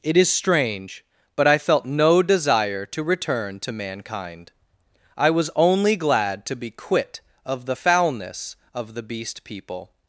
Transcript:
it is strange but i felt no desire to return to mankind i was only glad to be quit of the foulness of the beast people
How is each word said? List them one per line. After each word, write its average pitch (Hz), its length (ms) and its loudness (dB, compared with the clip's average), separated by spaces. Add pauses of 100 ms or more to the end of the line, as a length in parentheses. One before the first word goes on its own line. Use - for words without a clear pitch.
it 160 140 2
is 180 140 4
strange 113 720 -2 (300)
but 143 120 4
i 147 100 6
felt 151 280 2
no 156 380 4
desire 117 640 0
to - 160 -8
return 123 580 -4
to - 100 -8
mankind 95 840 -10 (640)
i 156 160 4
was 165 240 0
only 196 400 4
glad 110 500 0
to 135 100 -6
be 117 140 -8
quit - 500 -2 (240)
of 127 220 -6
the 127 100 -4
foulness 143 840 -2 (160)
of 110 220 -8
the 117 80 -6
beast 113 420 -10
people 92 460 -12 (180)